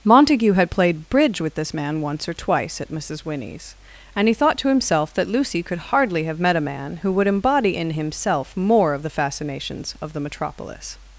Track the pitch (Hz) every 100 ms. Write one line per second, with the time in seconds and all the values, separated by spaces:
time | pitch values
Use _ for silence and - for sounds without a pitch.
0 | 208 247 294 269 220 190 175 - 175 160
1 | 160 262 302 185 160 - 156 156 147 156
2 | 147 151 - - - 151 143 - 147 156
3 | - 151 - 147 107 - - - - -
4 | - 208 214 226 294 - 269 269 - 160
5 | 156 - 180 240 277 170 175 175 - 269
6 | 247 170 160 160 180 170 143 139 139 165
7 | 196 190 202 196 247 285 208 165 165 156
8 | 151 - 208 156 131 - 190 226 165 143
9 | 151 - 143 - 147 139 - - 151 -
10 | 151 151 147 - 151 - - - - -
11 | -